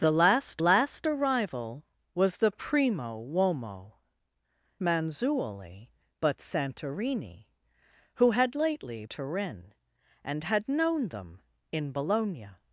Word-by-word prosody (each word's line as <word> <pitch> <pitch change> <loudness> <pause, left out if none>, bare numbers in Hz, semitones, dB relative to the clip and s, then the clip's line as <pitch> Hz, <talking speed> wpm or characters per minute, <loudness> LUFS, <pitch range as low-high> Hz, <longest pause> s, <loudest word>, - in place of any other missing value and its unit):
The 160 - +6
last 170 - +4
last 195 - +4
arrival 205 - -1 0.3
was 185 0 +2
the 220 -2 +4
primo 200 - 0
uomo 120 - -2 0.9
Manzuoli, 160 - -2 0.3
but 150 -3 +2
Santorini, 160 - -4 0.7
who 245 0 +6
had 250 +3 +3
lately 300 - -2
Turin, 140 - -6 0.5
and 145 +3 -5
had 210 +5 0
known 315 -3 +1
them 95 - -12 0.3
in 150 -3 -3
Bologna. 145 - -2
170 Hz, 100 wpm, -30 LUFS, -, 0.9 s, The